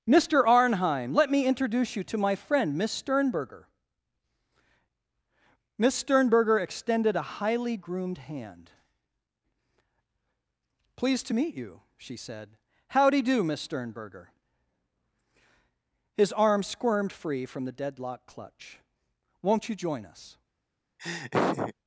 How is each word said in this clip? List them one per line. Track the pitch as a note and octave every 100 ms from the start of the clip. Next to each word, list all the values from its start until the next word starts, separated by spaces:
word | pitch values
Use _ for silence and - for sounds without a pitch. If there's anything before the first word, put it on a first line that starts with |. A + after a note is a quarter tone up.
| -
"Mister | D#4+ - D4
Arnheim, | A#3 B3 B3 F#3+ F3+ C#3 A#2+
let | F#3 C#4
me | C#4
introduce | B3+ C4 C4 A#3+ B3
you | G#3+
to | F3+ G#3+
my | G3+
friend, | G3 - C#4+ F3+ C#3+
Miss | G#3+
Sternberger." | - - C4+ C#4 F#3 B2+ F#2 - _ _ _ _ _ _ _ _ _ _ _ _ _ _ _ _ _ _ _ _ -
Miss | A#3+
Sternberger | - - C4+ C4 A3+ A3 A3
extended | F3+ - - A3+ A3
a | F3+ C#3 -
highly | G#3 A#3+ A#3+ A3+
groomed | E3+ F#3 F#3 E3
hand. | B2+ D3 A2 E2+ E2+ _ _ _ _ _ _ _ _ _ _ _ _ _ _ _ _ _ _ _ _ _ _
"Pleased | - B3+ B3+ -
to |
meet | A#3 D#4+
you," | C#3 A2 E2+ _ _
she | - A#2
said. | - A2 G#2 G#2+ _ _ _
"Howdy | C4 C#4 C#4
do, | A#3+ B3+
Miss | E3 D3
Sternberger?" | - C#3 A#2+ A2 G#2 F#2 F2 _ _ _ _ _ _ _ _ _ _ _ _ _ _ _ _ _ _
His | - G3+
arm | G#3+ G#3+ G3+
squirmed | F#3+ - A#3+ G#3 G3+
free | - E3 C3+ B2+
from | C#3+
the | B2+
deadlock | B2 C#3 C3 B2+ B2 -
clutch. | - G#2 _ - - _ _ _ _ _ _
"Won't | F3+ A3 -
you | G#3
join | F3 C3+ F#2
us?" | - - - _ _ _ _ _ _ F3 E3+ C3 C3 - D#3 - -